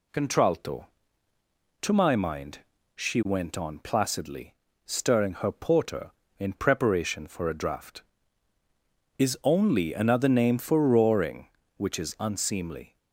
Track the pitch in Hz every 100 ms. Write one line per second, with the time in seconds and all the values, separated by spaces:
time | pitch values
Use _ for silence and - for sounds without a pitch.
0 | _ 151 143 - 107 82 - 64 - _
1 | _ _ _ _ _ _ _ _ - 208
2 | 175 120 90 73 71 - _ _ _ -
3 | - 123 98 98 82 95 80 73 - 113
4 | 98 - 73 69 60 _ _ _ - -
5 | - 113 101 87 104 - - 165 - 67
6 | - _ _ _ 98 - - 131 117 92
7 | 80 - 76 - 85 80 85 71 - -
8 | _ _ _ _ _ _ _ _ _ _
9 | _ - 135 131 131 175 214 120 80 73
10 | 113 123 135 123 120 123 - 160 143 117
11 | 113 107 78 62 - _ _ _ 98 -
12 | 78 - 110 98 - 101 87 67 58 _
13 | _